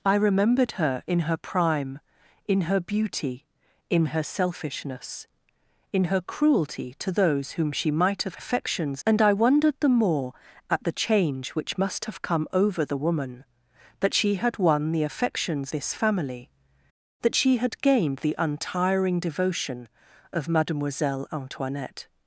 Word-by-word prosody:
I 195 0 +4
remembered 210 +5 +3
her 140 -9 -1
in 175 -1 +1
her 165 0 -1
prime, 155 -7 -1 0.5
in 195 -2 +3
her 195 +3 +1
beauty, 175 -9 -3 0.4
in 165 -3 +3
her 160 +1 -1
selfishness, 150 -7 -5 0.7
in 190 -1 +3
her 190 +2 +1
cruelty 175 - 0
to 190 - -3
those 150 -8 +1
whom 155 -3 -1
she 155 +2 0
might 180 +6 +2
have 190 - -8
affections, 155 - -2
and 220 0 +4
I 210 -1 +7
wondered 265 +8 +4
the 290 - +3
more 165 - +2 0.4
at - - 0
the - - 0
change 155 - +1
which 155 +4 -4
must 195 +2 -1
have 215 - -9
come 160 -3 -1
over 185 -4 +2
the 145 0 -3
woman 140 -4 -3 0.6
that 195 - +2
she 205 -1 +3
had 240 +4 -1
won 155 -5 +3
the 160 -2 +1
affections 150 - -2
this 150 0 -3
family, 150 - -2 0.7
that 235 - +1
she 260 -1 +5
had 245 0 -3
gained 195 - +3
the 155 0 0
untiring 180 +3 0
devotion 160 -8 -3 0.4
of 165 -3 -3
Mademoiselle 145 -4 -1
Antoinette. 135 -2 -7
170 Hz, 150 wpm, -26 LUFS, 145-200 Hz, 0.7 s, I